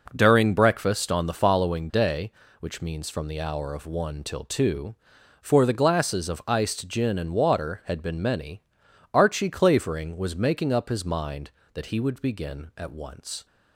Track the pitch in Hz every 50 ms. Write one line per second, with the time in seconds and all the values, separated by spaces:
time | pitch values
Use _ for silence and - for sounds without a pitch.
0 | _ - - 120 110 107 117 113 110 107 98 92 110 113 104 - - 98 104 -
1 | - - 90 87 85 82 85 - - 98 95 92 92 87 85 82 80 78 - 113
2 | 117 87 76 76 92 110 _ _ _ _ _ _ - 82 - - 85 82 80 78
3 | 80 - - 87 78 76 78 76 80 80 76 73 73 71 71 73 - 80 80 85
4 | 85 78 73 73 73 - - 69 73 _ - - 135 107 78 71 87 101 113 _
5 | _ _ _ _ _ _ _ _ _ - 143 143 127 123 117 113 143 160 175 170
6 | 151 - - 92 82 85 85 - - - 117 113 107 104 - - - 87 - 113
7 | 117 117 101 90 85 82 85 104 143 165 135 82 78 78 - - _ - 90 78
8 | 78 85 82 82 92 123 127 85 - 73 85 - _ _ _ _ _ _ _ _
9 | _ _ - 135 190 202 - - 202 185 - - 190 185 156 120 - 90 80 80
10 | 78 80 85 87 95 90 82 87 110 139 - - 170 143 123 120 - - 120 104
11 | 85 87 82 80 76 73 71 71 71 - _ _ _ _ _ - - - 110 113
12 | 123 139 131 - - 131 113 95 80 71 67 69 78 80 _ - 85 - - 78
13 | 73 67 - - _ - - - - _ _ _ _ _ _